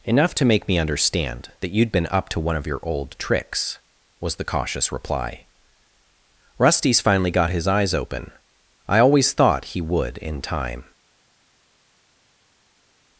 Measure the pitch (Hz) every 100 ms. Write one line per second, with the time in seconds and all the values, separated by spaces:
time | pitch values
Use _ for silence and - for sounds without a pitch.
0 | - 123 170 - 127 107 - 87 78 73
1 | - 92 69 58 - _ 90 98 113 92
2 | 85 95 - 85 80 78 76 69 - 73
3 | 69 - - 117 - - - - _ _
4 | _ _ 85 - - 76 62 69 - 69
5 | - 69 60 - _ _ _ _ _ _
6 | _ _ _ _ _ - 127 160 135 120
7 | - 98 92 90 82 87 82 101 98 85
8 | 62 67 - - _ _ _ _ - 101
9 | 127 143 127 - 127 69 - 90 80 85
10 | 62 62 78 73 - 78 64 58 - _
11 | _ _ _ _ _ _ _ _ _ _
12 | _ _ _ _ _ _ _ _ _ _
13 | _